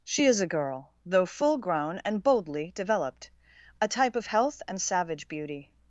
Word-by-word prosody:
She 295 - +2
is 245 -6 +6
a 185 - +1
girl, 140 -5 -4
though 185 0 +4
full 295 - +1
grown 165 -4 -2
and 205 -1 -2
boldly 170 - +1
developed: 195 - -2 0.5
a 215 - +3
type 250 +2 +2
of 235 -3 -2
health 240 +7 +1
and 190 +1 -5
savage 175 -5 -1
beauty. 150 -2 -9
185 Hz, 175 wpm, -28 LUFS, 155-225 Hz, 0.5 s, is